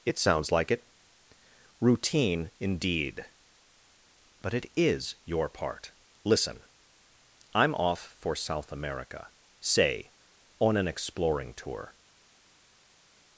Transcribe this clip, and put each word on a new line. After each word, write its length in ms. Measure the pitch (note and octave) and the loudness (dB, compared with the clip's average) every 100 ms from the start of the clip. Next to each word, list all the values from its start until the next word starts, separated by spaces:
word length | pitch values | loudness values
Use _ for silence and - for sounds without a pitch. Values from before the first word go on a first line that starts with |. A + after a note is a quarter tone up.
"It 140 | - - | -2 0
sounds 340 | G2+ D#2+ - | 4 4 4
like 200 | E2 E2+ | 2 2
it. 160 | A#2 - - - - - - - - - - | -2 -4 -20 -20 -20 -20 -20 -20 -20 -20 2
Routine, 720 | A#2+ A#2 - D#3 A2+ E2+ E2 - | 4 4 2 0 2 0 -4 -6
indeed!" 680 | G2 F2+ F#2 E2 C#2+ - - - - _ _ _ _ _ _ - - _ | -4 -2 0 0 -2 -8 -16 -20 -20 _ _ _ _ _ _ -20 -20 _
"But 140 | G2 | -6
it 160 | A#2+ - | -6 -4
is, 400 | - E3 D2 - - | 0 2 0 -4 -12
your 220 | - E2 D2+ | -4 -2 -2
part. 440 | - C#2+ - - - _ - | -4 -8 -8 -16 -20 _ -8
Listen. 400 | G2+ A2 - - - _ - _ - _ - _ - | 2 2 2 -8 -20 _ -20 _ -20 _ -20 _ -4
I'm 220 | G#2 C#3+ | 2 2
off 400 | D3 F2 F2 - - | 2 0 0 -6 -8
for 160 | F2+ | -6
South 360 | D#2 - D#2 - | -4 -4 -6 -6
America, 560 | C#2+ D2 C2+ B1+ D2+ - - - _ | -8 -6 -8 -10 -14 -16 -20 -20 _
say, 520 | - - D2+ A1+ - - - - - - | 0 4 4 2 -10 -20 -20 -20 -20 0
on 160 | A2 G#2+ | 2 4
an 100 | F2+ | 0
exploring 680 | - - - E2 D2 B1+ | -4 -8 -2 0 0 -6
tour. 440 | - - A1 - - - - - - _ - _ _ _ - - - _ | -12 -10 -10 -12 -18 -20 -20 -20 -20 _ -20 _ _ _ -20 -20 -20 _